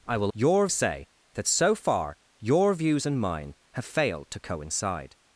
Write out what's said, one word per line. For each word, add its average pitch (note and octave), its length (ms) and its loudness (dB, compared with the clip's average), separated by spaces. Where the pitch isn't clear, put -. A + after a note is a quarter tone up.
"I A#2+ 100 -2
will G2+ 160 0
your F3+ 340 4
say D#2 380 -2
that - 140 -4
so G3 260 2
far F2+ 440 -2
your F3 340 4
views D#3 320 0
and C#3+ 140 0
mine D#2+ 360 -2
have - 120 -6
failed F#2+ 460 -2
to - 80 -12
coincide. D#2 760 -6